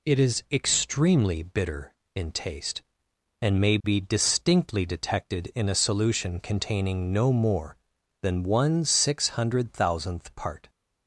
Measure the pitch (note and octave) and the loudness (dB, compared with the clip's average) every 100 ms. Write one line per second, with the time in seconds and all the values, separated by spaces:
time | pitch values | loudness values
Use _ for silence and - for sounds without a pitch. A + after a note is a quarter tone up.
0 | - C3+ C3 A2+ - C3+ - - - - | 2 4 4 2 -2 -2 0 0 0 2
1 | E3 F3 G2+ E2 E2+ G#2 F2+ C#2+ C#2 _ | 4 4 4 0 -4 -4 -4 -6 -12 _
2 | _ G2 E2 - F#2+ - - - _ _ | _ -6 -6 -6 -8 -8 -10 -10 _ _
3 | _ _ _ _ G#2+ G2 G2+ G#2 G#2 G2+ | _ _ _ _ 0 2 4 2 2 -2
4 | F#2+ G#2+ - - - F3+ - G#2 F2+ F2 | 0 0 0 0 4 2 2 -4 -2 -4
5 | - G#2 _ F#2 F2 B2 G2+ F#2+ - G#2 | -4 -4 _ -6 -6 -4 -2 0 0 2
6 | A2+ A2+ F#2 F2 - G#2 - G#2 F#2+ F#2 | 0 0 -4 -8 -4 -4 -2 -2 -2 -2
7 | F2+ G2+ C3 B2 A2+ F#2 D#2 - _ _ | -2 0 2 2 2 0 -4 -18 _ _
8 | _ _ F#2+ F2+ F#2 A2 D3 E3 D3+ - | _ _ -2 -2 0 2 2 2 2 2
9 | - D3 - - A#2 B2 A#2+ - F#2 E2+ | 2 0 -4 -2 0 0 -2 0 0 0
10 | F2 F2 - - E2+ D2 - _ _ _ | -4 -6 -10 -8 -8 -8 -18 _ _ _